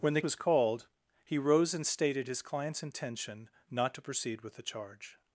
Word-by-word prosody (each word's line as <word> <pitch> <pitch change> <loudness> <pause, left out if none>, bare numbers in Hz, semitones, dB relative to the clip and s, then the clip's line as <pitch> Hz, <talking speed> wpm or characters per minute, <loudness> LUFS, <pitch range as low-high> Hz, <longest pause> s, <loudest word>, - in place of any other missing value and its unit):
When 150 -1 +3
the 155 - +5
was 160 -3 +1
called, 120 -9 +3 0.4
he 150 - -1
rose 155 +5 +5
and 155 -3 -1
stated 140 -4 +2
his 130 -1 -2
client's 150 +2 -4
intention 115 -6 -7 0.2
not 125 +1 0
to - - -11
proceed 120 -4 -2
with 110 -2 -14
the - - -13
charge. 100 -2 -9
135 Hz, 190 wpm, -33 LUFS, 115-150 Hz, 0.4 s, the